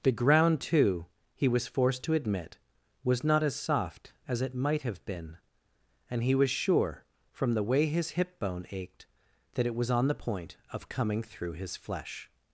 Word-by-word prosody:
The 135 - +6
ground, 150 +6 +5
too, 95 - +3 0.3
he 135 - +2
was 120 -1 +2
forced 125 -1 +1
to 160 - +2
admit 100 - -2 0.5
was 125 0 +2
not 155 0 +4
as 145 -4 +1
soft - - -2
as 125 -1 -1
it 130 0 -3
might 145 +4 +1
have 115 -9 -5
been, 85 -4 -8 0.7
and 120 -1 -2
he 130 +2 +3
was 135 0 +5
sure 135 - +1 0.3
from 125 -3 0
the 110 -2 +1
way 130 +8 +3
his 165 +2 -1
hip 180 +1 -2
bone 90 -3 -4
ached, 95 -2 -9 0.5
that 125 - +1
it 120 -1 -1
was 120 +1 0
on 120 +2 +3
the 145 - +1
point 95 - -6 0.2
of - - -8
coming 110 -3 -1
through 90 -6 -8
his 90 +2 -6
flesh. - - -8
125 Hz, 185 wpm, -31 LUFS, 105-145 Hz, 0.7 s, The